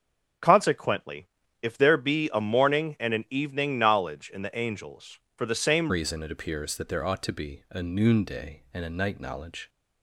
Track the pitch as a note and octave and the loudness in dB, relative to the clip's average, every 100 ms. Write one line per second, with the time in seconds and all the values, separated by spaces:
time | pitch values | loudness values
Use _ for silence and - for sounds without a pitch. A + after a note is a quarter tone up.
0 | _ _ _ _ E3 G3+ E3+ C#3+ - G2+ | _ _ _ _ 6 8 6 -2 -2 -4
1 | - D2 F2+ _ _ _ A#2 - C#3 D#3 | -4 -16 -16 _ _ _ -8 4 6 6
2 | B2+ D#3 D#3 A2 G#2+ A#2 C#3 D3 D#3+ D3 | 2 -2 0 -2 2 4 4 2 -2 -6
3 | A#2 A2+ - C3+ D3 C3+ C#3+ B2+ A2 G#2+ | -4 -2 -4 -6 -4 -4 -4 2 4 4
4 | F2 D2 - G2 G2 A2+ A#2 G2 D#2 - | 0 -8 -14 -10 -8 -6 -6 -6 -12 -16
5 | - - _ _ A#2 A#2 - D#3+ E3 F2+ | -20 -20 _ _ -4 -2 2 2 2 -2
6 | D#2 D#2 D#2 - - D#2 D2+ - E2 F2 | -2 -6 -8 -8 -6 -6 -6 -8 -4 -4
7 | E2+ F#2+ - F2+ D2 D2 _ F#2+ F2+ F#2 | -2 -4 -6 -6 -10 -12 _ -8 -4 2
8 | A2+ A2+ G2 B1 - D2 _ F2+ E2 E2+ | 4 4 2 -6 -10 -16 _ -8 -8 -4
9 | G2+ - C3 C#2+ E2 - - _ _ _ | -4 -4 -10 -10 -12 -14 -18 _ _ _